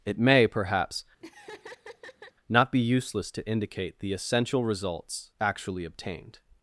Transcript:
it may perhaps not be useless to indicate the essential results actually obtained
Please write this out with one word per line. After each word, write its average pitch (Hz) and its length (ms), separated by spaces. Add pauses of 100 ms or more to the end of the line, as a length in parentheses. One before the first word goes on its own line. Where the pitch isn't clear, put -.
it 104 120
may 123 300
perhaps 95 560 (1500)
not 123 220
be 131 80
useless 117 520
to - 160
indicate 104 520
the 98 120
essential 120 520
results 95 760
actually 95 460
obtained - 540 (240)